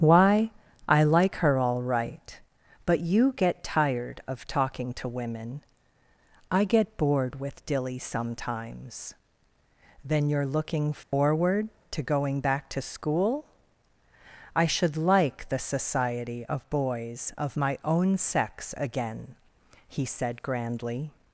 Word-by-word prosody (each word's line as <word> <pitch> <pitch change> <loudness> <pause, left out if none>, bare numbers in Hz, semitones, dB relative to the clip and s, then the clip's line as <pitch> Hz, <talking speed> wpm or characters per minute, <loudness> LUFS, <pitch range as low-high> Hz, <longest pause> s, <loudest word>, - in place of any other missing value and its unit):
'Why, 195 +7 +8 0.4
I 150 - +7
like 170 +5 +5
her 145 -6 +4
all 125 -1 +1
right, 120 -2 -3 0.5
but 170 -3 +4
you 220 +11 +4
get 180 -2 +1
tired 135 -6 0
of 130 -1 -8
talking 130 -2 -2
to 125 - -6
women. 120 +2 -7 0.9
I 190 +3 +4
get 220 +1 +2
bored 140 -4 +1
with 140 +1 -8
Dilly 130 -3 -2
sometimes.' 115 - -6 0.9
'Then 145 +1 +1
you're 145 -1 +1
looking 155 +1 -1
forward 155 +9 +1 0.2
to 155 - -3
going 140 0 0
back 135 0 0
to 135 - -4
school?' 190 - -1 1.1
'I 165 0 +5
should 165 -1 +1
like 170 -4 +3
the 135 - -1
society 120 -4 -2
of 140 -5 -5
boys 125 -4 -2
of 150 0 -3
my 140 -2 +1
own 175 +5 +3
sex 185 - -1
again,' 120 -5 -5 0.5
he 135 - -4
said 120 -1 -4
grandly. 120 +2 -4
140 Hz, 125 wpm, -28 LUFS, 125-160 Hz, 1.1 s, Why